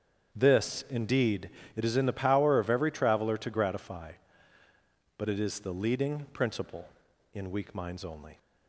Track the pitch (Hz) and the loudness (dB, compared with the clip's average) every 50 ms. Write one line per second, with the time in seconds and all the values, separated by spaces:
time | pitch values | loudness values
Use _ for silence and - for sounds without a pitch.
0 | _ _ _ _ _ _ _ 107 127 139 135 113 - - - - - - 131 117 | _ _ _ _ _ _ _ 4 6 6 6 6 4 0 -8 -10 -10 -6 -4 -4
1 | 113 104 127 135 127 113 104 95 90 - - - - - - 113 110 117 113 131 | -2 0 2 2 4 2 2 -2 -4 -12 -16 -20 -20 -10 -6 -2 -2 0 0 2
2 | 139 127 120 - 135 131 135 139 147 147 143 123 104 101 120 123 147 156 151 - | 0 0 -2 0 2 4 4 4 4 4 4 4 4 2 2 2 0 -2 -2 2
3 | 135 120 110 104 110 110 110 107 - 120 104 110 104 95 90 98 - - 95 87 | 2 2 4 2 2 -2 -2 -4 -6 -6 -2 0 0 0 -2 -6 -10 -10 -12 -12
4 | 82 78 - - _ _ _ _ _ _ _ _ _ _ _ _ _ _ _ _ | -12 -14 -16 -18 _ _ _ _ _ _ _ _ _ _ _ _ _ _ _ _
5 | _ _ _ - 104 104 101 98 107 98 - - - 98 90 90 101 113 123 127 | _ _ _ -4 -2 -2 0 0 0 -2 -4 -4 -6 -6 -4 -2 0 0 0 0
6 | 139 143 147 147 143 - - - 135 113 - - 90 - - 85 87 - - _ | 0 -2 -2 -6 -10 -12 -2 -2 -2 -2 -2 -6 -8 -8 -8 -14 -14 -16 -20 _
7 | _ _ _ _ _ _ _ 104 98 92 92 104 98 - - 92 87 87 87 87 | _ _ _ _ _ _ _ -8 -8 -4 -4 -6 -6 -6 -8 -8 -8 -6 -8 -8
8 | - 85 80 76 76 78 82 _ _ _ _ _ _ | -10 -10 -10 -12 -16 -18 -20 _ _ _ _ _ _